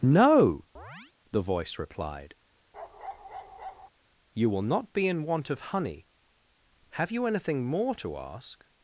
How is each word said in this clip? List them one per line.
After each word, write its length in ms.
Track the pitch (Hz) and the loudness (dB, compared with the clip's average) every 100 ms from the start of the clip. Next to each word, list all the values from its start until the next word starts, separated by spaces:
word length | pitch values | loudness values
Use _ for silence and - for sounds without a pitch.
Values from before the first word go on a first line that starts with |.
"No!" 640 | 127 160 269 311 127 73 - - 98 165 254 _ _ | 8 8 8 8 6 2 -8 -20 -18 -18 -20 _ _
the 100 | 107 | -2
voice 380 | 92 87 80 - | 0 -2 -2 -8
replied, 560 | 80 - 78 71 71 - _ _ _ - - - 762 - 784 - - - - - - _ _ _ _ | -8 -6 -8 -8 -16 -20 _ _ _ -18 -18 -14 -16 -14 -16 -16 -16 -16 -16 -16 -20 _ _ _ _
"you 160 | - 113 | -2 0
will 120 | 98 | 0
not 320 | 104 190 233 | -2 -2 -2
be 140 | 202 190 | -2 0
in 160 | 175 | -2
want 260 | 151 165 143 | -2 -4 -4
of 100 | 135 | -8
honey. 460 | - 196 135 76 _ _ _ _ _ _ _ _ _ | -4 -4 -4 -8 _ _ _ _ _ _ _ _ _
Have 200 | - 170 | -6 -4
you 140 | 233 | -2
anything 400 | 240 208 - 143 | 0 -2 -2 -2
more 300 | 123 165 247 | -2 -2 -2
to 220 | 240 92 73 | -4 -8 -8
ask?" 480 | 67 98 - - _ _ | -10 -12 -16 -20 _ _